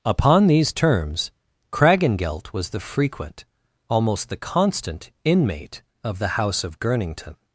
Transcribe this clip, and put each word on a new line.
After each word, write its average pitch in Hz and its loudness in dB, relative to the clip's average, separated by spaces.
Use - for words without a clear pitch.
Upon 156 4
these 156 4
terms, 85 0
Craigengelt 117 2
was 92 -4
the 107 -6
frequent, - -6
almost 113 0
the - -8
constant, - -2
inmate 135 0
of 101 -6
the 98 -4
house 104 -2
of 85 -10
Girnington. 104 -4